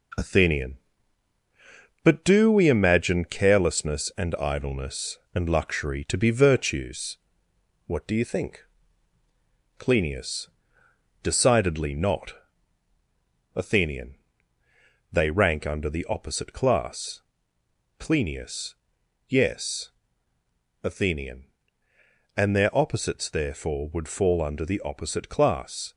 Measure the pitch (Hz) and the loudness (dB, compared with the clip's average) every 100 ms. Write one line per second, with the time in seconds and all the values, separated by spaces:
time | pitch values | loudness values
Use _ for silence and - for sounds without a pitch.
0 | _ - - 101 87 73 64 67 _ _ | _ -8 2 4 4 2 -4 -12 _ _
1 | _ _ _ _ _ _ - - _ _ | _ _ _ _ _ _ -20 -20 _ _
2 | 160 147 - 202 220 208 165 117 95 87 | 2 4 4 6 6 6 6 6 6 4
3 | - 90 85 - 98 101 85 - 76 73 | 4 0 -2 2 4 6 4 0 -4 -6
4 | - - 87 - 73 71 69 67 67 - | -6 -4 -4 -2 -2 -2 -4 -8 -8 -10
5 | - - _ 90 82 80 - - 76 69 | -12 -12 _ -4 0 0 0 -6 -6 -6
6 | 71 92 113 117 139 131 - 71 62 - | -6 0 0 4 4 4 0 -6 -8 -12
7 | - - _ _ _ _ _ _ - 82 | -12 -14 _ _ _ _ _ _ -8 -8
8 | - 110 120 185 - - _ _ _ _ | -2 -2 -2 -4 -6 -10 _ _ _ _
9 | _ _ _ _ _ _ _ _ - 123 | _ _ _ _ _ _ _ _ 0 2
10 | 80 65 - - - _ _ _ _ _ | 2 -6 -10 -12 -12 _ _ _ _ _
11 | _ _ - - 127 117 92 78 73 71 | _ _ -4 2 4 4 2 -2 -4 -2
12 | 98 82 - - _ _ _ _ _ _ | -2 -2 -6 -20 _ _ _ _ _ _
13 | _ _ _ _ _ - - 107 82 67 | _ _ _ _ _ -10 0 0 0 -4
14 | 60 67 _ _ _ _ _ _ _ _ | -12 -18 _ _ _ _ _ _ _ _
15 | _ 87 78 85 95 76 76 76 76 80 | _ 0 2 2 2 2 -4 -4 -4 -6
16 | - - - - - - 131 95 60 - | -6 -8 -6 -10 -10 -2 0 0 -2 -12
17 | - - _ _ _ _ _ _ _ _ | -14 -16 _ _ _ _ _ _ _ _
18 | - 160 92 65 65 - - _ _ _ | -2 0 0 -6 -10 -12 -12 _ _ _
19 | _ _ _ 131 120 - - - - _ | _ _ _ 2 2 -2 -10 -10 -12 _
20 | _ _ _ _ _ _ _ _ - - | _ _ _ _ _ _ _ _ -10 -2
21 | 98 76 67 62 67 _ _ _ _ _ | -2 -2 -8 -14 -20 _ _ _ _ _
22 | _ _ _ - 101 101 101 135 147 - | _ _ _ -2 2 4 2 2 0 -2
23 | - - - 82 73 - 82 71 76 85 | -6 -6 -6 -4 -4 -6 -6 -6 -4 -6
24 | 78 - 95 87 76 76 80 98 71 - | -8 0 2 2 -2 -4 -4 -4 -6 -8
25 | - - - - 143 73 60 - - | -8 -8 -6 0 0 0 -8 -14 -12